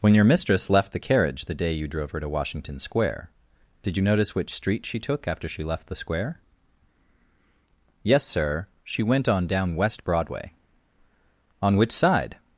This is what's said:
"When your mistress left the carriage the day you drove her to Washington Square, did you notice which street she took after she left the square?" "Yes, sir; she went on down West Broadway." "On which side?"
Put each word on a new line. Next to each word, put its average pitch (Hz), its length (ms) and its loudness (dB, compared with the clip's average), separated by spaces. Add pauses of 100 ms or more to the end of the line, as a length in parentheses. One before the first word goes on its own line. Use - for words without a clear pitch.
"When 107 140 6
your 104 100 8
mistress 107 460 4
left 98 220 2
the - 140 -8
carriage 82 380 0
the 82 80 -8
day 82 200 -2
you 76 140 -4
drove 73 220 -6
her 78 100 -8
to 76 80 -6
Washington 71 520 -6
Square, - 500 -4 (540)
did 98 160 -2
you 98 40 2
notice 104 320 2
which - 220 -4
street 104 300 -2
she - 120 -8
took 139 300 -6
after 82 220 -6
she - 160 -8
left 80 240 -6
the 95 60 -8
square?" 101 440 -4 (1600)
"Yes, 135 240 4
sir; 78 440 -2 (160)
she - 180 -4
went 123 240 2
on 95 180 2
down 90 300 -2
West 98 300 -2
Broadway." - 480 -2 (1080)
"On 101 140 4
which 110 160 4
side?" 110 460 0 (200)